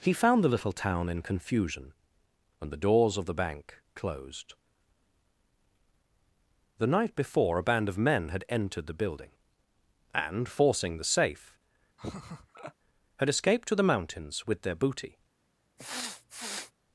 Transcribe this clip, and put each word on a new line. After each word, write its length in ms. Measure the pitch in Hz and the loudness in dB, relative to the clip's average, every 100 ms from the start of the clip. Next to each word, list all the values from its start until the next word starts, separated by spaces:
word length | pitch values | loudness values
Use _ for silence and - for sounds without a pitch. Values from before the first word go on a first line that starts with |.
He 120 | 180 | 2
found 300 | 180 233 247 | 4 6 6
the 60 | 165 | 4
little 220 | 117 107 | 2 0
town 380 | - 101 87 87 | -2 0 0 0
in 120 | 85 | -4
confusion 720 | - 98 - 110 87 - 67 - _ _ _ _ _ _ | -2 -4 0 0 0 -4 -12 -20 _ _ _ _ _ _
and 120 | 78 | -10
the 60 | 73 | -2
doors 400 | 98 113 113 98 | 4 6 4 2
of 100 | 90 | -4
the 80 | |
bank 420 | 82 87 73 - - _ | -2 -2 -4 -14 -20 _
closed. 600 | - 92 71 67 - - - _ _ _ _ _ _ _ _ _ _ _ _ _ _ _ _ _ _ _ _ _ _ | -8 -6 -6 -10 -14 -16 -20 _ _ _ _ _ _ _ _ _ _ _ _ _ _ _ _ _ _ _ _ _ _
The 80 | 113 | 2
night 280 | 180 226 | 2 0
before 440 | - 135 160 98 85 | -2 -2 2 2 2
a 40 | |
band 240 | 87 117 101 | 2 2 2
of 120 | 95 | 2
men 300 | 123 131 80 | 2 2 0
had 140 | 92 - | -6 -2
entered 380 | 120 98 - 78 | -2 -2 -6 -8
the 80 | |
building, 340 | 80 104 71 65 _ _ _ _ _ _ _ _ | -4 -4 -4 -14 _ _ _ _ _ _ _ _
and, 380 | - 76 98 123 | -4 -2 -4 -4
forcing 480 | - 147 117 92 82 | 2 2 2 -4 -4
the 60 | |
safe, 520 | 78 - 123 76 - _ _ _ _ _ - 190 - 160 - - - _ _ _ _ - | -2 0 0 -2 -18 _ _ _ _ _ -12 -12 -14 -16 -18 -18 -18 _ _ _ _ 0
had 120 | 135 | 0
escaped 380 | 139 190 240 - | 4 4 2 2
to 80 | 202 | 2
the 80 | |
mountains 640 | 101 117 85 - 76 - - | 4 2 -2 -10 -10 -8 -4
with 160 | 101 | -2
their 100 | 95 | -2
booty. 460 | 85 135 131 - _ _ _ _ _ _ _ - 247 240 - _ - 220 202 - _ _ | 0 0 0 -12 _ _ _ _ _ _ _ -10 -8 -8 -12 _ -14 -10 -10 -10 _ _